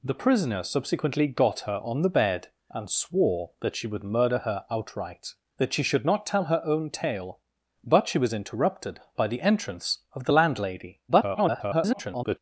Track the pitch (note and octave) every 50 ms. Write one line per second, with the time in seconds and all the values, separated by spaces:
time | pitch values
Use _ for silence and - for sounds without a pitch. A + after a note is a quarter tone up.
0 | - - C3 - - C4 C4 A3 E3+ B2+ G#2 F#2 F2 - - C#3+ C3+ - F3+ -
1 | - D3 B2+ D3 D3+ C#3+ B2 - C3+ A2+ - - - - G2+ G2 - A#2 A#2+ C#3
2 | E3+ F#3+ F#3 C#3+ A2 G2+ F#2 F2 - - _ _ _ _ - A#2 A2 - - -
3 | - - E3+ F#3 F3+ A2+ F2+ F2 F2 - _ _ - G#2+ - - - A2 G#2 G2
4 | G2 G2+ G#2 A#2 B2 A#2+ B2 A#2+ - A2+ G2+ G2 - _ A#2 A2+ G#2 - - G#2
5 | F2+ F2 F2 _ - - - _ _ _ _ _ C3+ B2+ - - C#3+ - - C3+
6 | A2+ D3+ G3 G#3 - - - G3+ F3+ C#3+ E3 D#3+ - D#3 D3+ D#3 D#3+ D3+ - -
7 | - D3+ A#2 G2 F#2 F#2 - _ _ _ _ _ _ _ _ _ _ A2+ C#3+ G3
8 | - - - D#3+ B2+ A2+ A2+ G#2 G2+ - - G#2+ C#3+ F#3 - - - G#2 F2+ -
9 | - _ _ - A2+ G#2 A#2 B2 D#3 G3 G#3+ - - - F2+ E2+ - - - -
10 | _ _ _ C#3 B2 - C#3 D#3 E3 D#3+ B2+ G#2 G#2 F#2+ F#2 F2+ - F2 - _
11 | _ - B2 G3+ - G2+ F#2+ F2+ G#3 - - - - G2+ - D#3+ E3 G#3 B3 -
12 | - - F2+ - - G#2+ G2 -